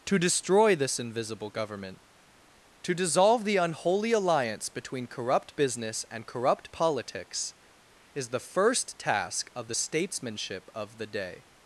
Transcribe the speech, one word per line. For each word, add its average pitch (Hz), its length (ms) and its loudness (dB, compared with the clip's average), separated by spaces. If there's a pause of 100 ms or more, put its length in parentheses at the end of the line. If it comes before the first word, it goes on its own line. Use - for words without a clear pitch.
To 196 140 2
destroy 190 560 4
this 135 240 -2
invisible 110 500 -6
Government, 101 540 -8 (800)
to 185 120 -2
dissolve 185 500 4
the 202 140 2
unholy 175 540 2
alliance 160 580 2
between 123 360 -8
corrupt 127 480 -2
business 117 560 -2
and 110 160 -12
corrupt 135 460 0
politics, - 800 -2 (600)
is 127 160 -6
the 123 80 -2
first - 600 0
task 101 560 -2
of 117 140 -10
the 113 80 -6
statesmanship 113 1000 -4
of 110 220 -10
the 110 100 -8
day. 95 380 -8 (200)